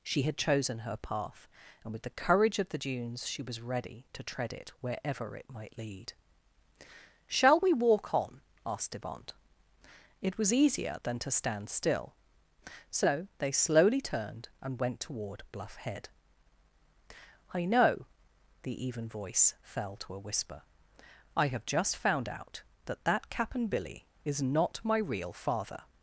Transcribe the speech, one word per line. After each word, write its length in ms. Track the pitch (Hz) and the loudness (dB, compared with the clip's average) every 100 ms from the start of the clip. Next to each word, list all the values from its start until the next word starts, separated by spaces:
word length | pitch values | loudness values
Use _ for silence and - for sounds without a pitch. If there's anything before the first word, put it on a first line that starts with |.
She 200 | - 151 | 0 0
had 140 | 139 151 | 0 0
chosen 420 | - 143 135 113 | 2 2 2 -4
her 180 | 110 107 | -6 -6
path, 500 | - 107 92 - - - - - | -4 -4 -4 -10 -20 -20 -20 -14
and 100 | 110 | -10
with 100 | 110 | -8
the 60 | - | -8
courage 500 | - - 185 220 208 | -6 4 6 6 2
of 100 | 185 | -4
the 80 | |
dunes 520 | 147 135 123 120 120 - | -4 -4 -4 -6 -6 -8
she 160 | - | -6
was 180 | 123 117 | -6 -8
ready 440 | 117 127 - 113 - | -4 -4 -4 -14 -14
to 100 | - | -12
tread 300 | - - 120 | -10 -6 -6
it 180 | - - - | -6 -12 -8
wherever 540 | 123 - 147 135 110 | -6 -4 -4 -4 -6
it 160 | 110 - | -8 -12
might 260 | 120 110 - | -14 -12 -10
lead. 360 | 110 98 113 - _ _ _ _ _ _ - - - _ _ | -10 -10 -12 -16 _ _ _ _ _ _ -20 -20 -20 _ _
"Shall 320 | - 262 330 | 6 8 8
we 140 | 381 | 6
walk 400 | 269 240 214 - | 6 6 6 4
on?" 280 | 139 95 135 _ _ | 0 0 -10 _ _
asked 260 | - 104 - | -6 -6 -6
Devant. 420 | 101 85 - - - _ _ _ _ - - - _ | -8 -8 -10 -14 -18 _ _ _ _ -20 -20 -20 _
It 160 | 190 185 | -4 0
was 160 | 202 | 2
easier 440 | 247 285 - 78 71 | 6 6 4 -4 -4
than 160 | - 120 | -4 -4
to 120 | - | -2
stand 380 | - 123 104 107 | -2 -2 -4 -6
still. 440 | - 170 104 60 _ _ _ _ _ - - - | -2 0 0 -4 _ _ _ _ _ -20 -20 -8
So 360 | - 175 143 190 _ | 2 2 2 -4 _
they 140 | 139 | -2
slowly 500 | 143 - 156 190 269 | 2 6 8 8 4
turned 480 | - 127 104 110 - _ | -2 -4 -4 -10 -16 _
and 180 | 135 123 | -8 -2
went 200 | 123 120 | -2 -2
toward 440 | - 127 101 90 - | -8 -6 -8 -8 -12
Bluff 260 | 104 95 - | -10 -10 -8
Head. 320 | - 98 - _ _ _ _ _ _ _ _ _ _ - - - _ | -8 -8 -12 _ _ _ _ _ _ _ _ _ _ -20 -20 -20 _
"I 120 | 180 | -2
know," 400 | 175 233 185 90 - _ _ _ _ _ | 4 6 6 4 -8 _ _ _ _ _
the 220 | 135 113 | -8 -4
even 240 | 127 117 113 | -4 -4 -8
voice 460 | 110 95 - - - | -6 -4 2 2 0
fell 360 | - - 101 98 | -8 -6 -6 -8
to 160 | - | -10
a 60 | 95 | -10
whisper, 440 | 104 - - 76 - _ _ - - - _ | -6 -6 -6 -12 -16 _ _ -20 -20 -20 _
"I 120 | - 147 | 0 2
have 160 | 120 | 0
just 320 | - 143 196 - | 0 0 0 0
found 320 | 214 156 113 | 0 0 -2
out 340 | - - - - _ | -8 -12 -16 -20 _
that 180 | - - | -8 -2
that 260 | - 202 - | 0 0 -2
Cap'n 380 | - 226 254 226 | -4 -2 -2 0
Billy 400 | 120 82 - _ _ | -2 -4 -12 _ _
is 180 | 151 139 | -6 -2
not 420 | 131 147 175 - | 2 2 2 -2
my 120 | 220 220 | -2 -2
real 360 | 185 101 87 | 0 -4 -4
father!" 500 | - - 117 98 - - _ | -4 -2 -2 -4 -10 -14 _